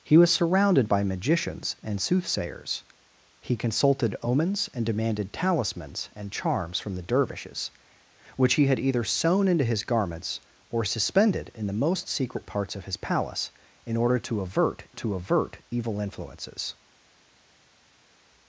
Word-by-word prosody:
He 155 - +7
was 175 0 +9
surrounded 180 - +5
by 100 -1 +3
magicians 100 - 0
and 105 -3 -4
soothsayers; 175 - -1 0.6
he 125 - -1
consulted 120 +1 +2
omens, 165 +12 +1
and 120 -4 -2
demanded 110 -2 -1
talismans 120 - -1
and 105 -1 -9
charms 90 -2 -1
from 100 -3 -6
the 90 - -6
dervishes, 85 - -1 0.7
which 130 -1 +5
he 145 -2 +5
had 135 -1 +3
either 130 -3 +1
sewn 180 - +3
into 170 -6 +4
his 115 -3 0
garments, 95 -8 -2 0.3
or 115 -1 0
suspended 120 - +2
in 110 -3 -5
the 100 - -4
most 165 - 0
secret 130 -2 -3
parts 100 -1 -4
of 100 - -9
his 95 - -4
palace, - - -2 0.3
in 115 0 -2
order 120 +2 +3
to 115 -3 -3
avert 95 0 0
to 105 -4 -4
avert 90 0 -1
evil 115 -3 -2
influences. 100 -1 -7
115 Hz, 145 wpm, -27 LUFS, 100-150 Hz, 0.7 s, was